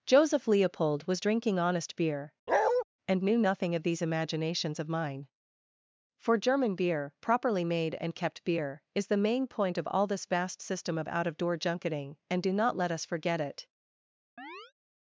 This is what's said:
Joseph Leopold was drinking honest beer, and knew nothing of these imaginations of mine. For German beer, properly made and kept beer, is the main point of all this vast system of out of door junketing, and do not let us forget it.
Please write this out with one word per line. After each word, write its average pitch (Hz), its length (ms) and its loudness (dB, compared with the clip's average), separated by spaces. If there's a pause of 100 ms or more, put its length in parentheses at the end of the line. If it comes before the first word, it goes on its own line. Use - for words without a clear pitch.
Joseph 294 400 6
Leopold 175 600 2
was 185 140 0
drinking 214 400 0
honest 175 380 -2
beer, 151 360 -2 (760)
and 190 160 0
knew 214 140 2
nothing 190 380 2
of 160 80 -2
these 170 180 0
imaginations 160 800 -2
of 156 100 -6
mine. 147 380 -4 (920)
For 226 200 2
German 247 380 2
beer, 165 440 0
properly 226 460 0
made 165 300 0
and 165 200 -4
kept - 300 -4
beer, 156 360 -2 (140)
is 196 120 -2
the 208 100 2
main 233 300 2
point 185 300 -2
of 160 100 -2
all 196 200 2
this 196 180 -4
vast 180 360 -2
system 180 360 -4
of 156 120 -4
out 170 180 -2
of 160 100 -4
door 175 200 0
junketing, 156 600 -4 (120)
and 180 120 0
do 185 120 0
not 214 240 0
let 175 140 0
us 160 140 -6
forget 170 360 -4
it. - 260 -8 (1400)